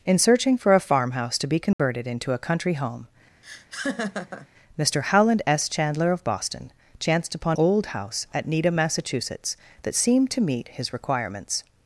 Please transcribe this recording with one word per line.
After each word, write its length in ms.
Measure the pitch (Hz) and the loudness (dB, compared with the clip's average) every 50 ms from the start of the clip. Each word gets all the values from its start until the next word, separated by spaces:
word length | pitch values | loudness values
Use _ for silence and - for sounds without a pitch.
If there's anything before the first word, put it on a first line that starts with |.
| _ | _
In 140 | 180 185 | 2 2
searching 400 | 175 - 226 240 247 - 262 254 | 4 6 4 4 4 4 0 0
for 160 | 240 - 202 190 | 2 6 6 6
a 60 | 190 | 6
farmhouse 580 | - - 143 135 123 123 127 127 120 120 - | 6 2 2 2 2 0 -2 -4 -4 -4 -4
to 100 | - - | -4 -2
be 120 | 139 156 170 | -2 -2 0
converted 480 | - - 196 - 147 127 120 123 120 | 2 0 0 2 0 -2 -2 -4 -6
into 240 | 127 120 117 - 139 | -6 -8 -6 -2 -2
a 80 | 127 120 | -4 -4
country 340 | - - 170 165 - 180 170 | -2 -4 -4 -2 -2 -2 -2
home, 340 | 139 139 113 117 120 117 - _ _ _ _ _ _ _ - - - - _ - - - 285 214 - 226 196 - 196 175 - 190 - - _ _ _ _ _ - | -2 -4 -6 -6 -10 -16 -18 _ _ _ _ _ _ _ -20 -20 -20 -20 _ -12 -6 -6 -6 -4 -4 -6 -6 -6 -8 -10 -10 -14 -16 -16 _ _ _ _ _ -6
Mister 240 | - 151 - - 151 | -2 -2 0 0 -2
Howland 400 | 135 - - 202 214 226 233 214 - | 0 4 4 6 6 6 4 2 2
S. 220 | - 147 147 - | 2 2 2 0
Chandler 440 | - - - 156 151 147 151 165 175 | -4 -2 -2 0 0 0 0 2 0
of 120 | 180 175 _ | 0 0 _
Boston 480 | 120 104 95 - - - - 123 123 _ _ _ _ _ - | -4 -4 -2 -4 -8 -8 -10 -14 -16 _ _ _ _ _ -6
chanced 360 | - - 160 170 160 - - | -2 0 0 0 0 -4 -10
upon 220 | 165 - 170 160 | -4 -2 0 2
old 300 | 151 160 175 202 214 202 | 4 4 4 4 2 0
house 400 | - - 107 101 104 - - - _ - | -2 -6 -8 -8 -6 -8 -8 -10 _ -6
at 120 | 147 - | -6 -4
Needham, 300 | 143 160 160 160 175 175 | -2 -2 2 2 2 2
Massachusetts, 840 | 160 160 156 - - - - - 123 - - - - - - - _ - - - - | 2 0 0 -2 -4 -4 -4 -4 -4 -4 -6 -10 -8 -8 -10 -10 _ -16 -20 -20 -8
that 120 | - - - | -8 -4 -2
seemed 360 | - - 233 247 262 269 262 | 0 2 4 4 4 4 2
to 100 | - 269 | 2 0
meet 280 | 220 156 131 117 117 - | 0 2 0 -2 -4 -8
his 240 | - - 123 - | -10 -8 -8 -6
requirements. 680 | - 120 - - 135 123 113 92 98 101 - - - - - _ _ _ _ | -8 -8 -4 -2 -2 -2 -2 -4 -8 -10 -8 -6 -6 -6 -8 _ _ _ _